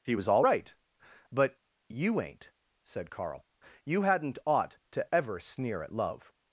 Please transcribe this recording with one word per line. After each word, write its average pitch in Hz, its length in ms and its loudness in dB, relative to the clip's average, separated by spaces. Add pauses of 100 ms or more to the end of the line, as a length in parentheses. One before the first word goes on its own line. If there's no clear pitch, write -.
"He 123 120 2
was 101 160 0
all 117 160 6
right, 233 340 2 (540)
but 131 300 2 (280)
you 175 320 -2
ain't," 71 320 -12 (300)
said - 300 -10
Carl. 76 340 -8 (380)
"You 180 180 0
hadn't 170 420 0
ought 127 340 0 (120)
to - 240 -2
ever 120 240 0
sneer 104 460 -6
at - 80 -12
love." 101 400 -4 (200)